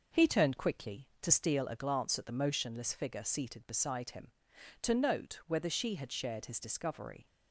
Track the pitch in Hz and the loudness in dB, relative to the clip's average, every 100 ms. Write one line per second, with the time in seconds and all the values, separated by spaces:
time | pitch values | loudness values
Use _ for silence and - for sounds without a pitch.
0 | _ - 330 226 147 131 175 - - 104 | _ 6 6 8 4 4 0 0 -8 -10
1 | - _ - 156 170 139 127 117 139 139 | -14 _ 2 4 4 2 0 -4 0 0
2 | - - - 120 143 139 123 117 120 - | 0 -4 -4 0 0 0 -4 -4 -6 -4
3 | 135 107 107 - 127 110 - 113 147 127 | -6 -4 -6 -4 -6 -10 -6 -4 -2 -4
4 | 123 - - _ _ - - - - 233 | -6 -12 -16 _ _ -20 -20 -6 0 2
5 | 277 143 - - - 160 165 - 240 180 | 4 0 -4 -14 -2 -2 0 -2 -2 -4
6 | 131 - 127 110 - 117 113 - 165 131 | -6 -4 -4 -4 -6 -8 -6 -4 -4 -6
7 | 110 98 - _ _ | -10 -12 -20 _ _